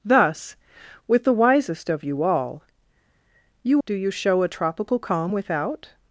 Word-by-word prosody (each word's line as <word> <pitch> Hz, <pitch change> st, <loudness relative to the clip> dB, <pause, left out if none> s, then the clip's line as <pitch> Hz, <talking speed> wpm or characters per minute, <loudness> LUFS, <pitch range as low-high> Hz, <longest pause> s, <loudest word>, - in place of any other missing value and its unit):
Thus 260 Hz, +5 st, +3 dB, 0.5 s
with 240 Hz, +1 st, +3 dB
the 255 Hz, -4 st, +3 dB
wisest 240 Hz, -, +3 dB
of 160 Hz, -2 st, -2 dB
you 145 Hz, +1 st, -3 dB
all; 150 Hz, -4 st, -1 dB, 1.0 s
you. 280 Hz, +3 st, +3 dB
Do 210 Hz, -, -4 dB
you 195 Hz, 0 st, -2 dB
show 185 Hz, -1 st, +1 dB
a 180 Hz, -, 0 dB
tropical 210 Hz, +9 st, -3 dB
calm 175 Hz, -2 st, -3 dB
without? 200 Hz, -, -4 dB
195 Hz, 145 wpm, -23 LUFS, 165-245 Hz, 1.0 s, Thus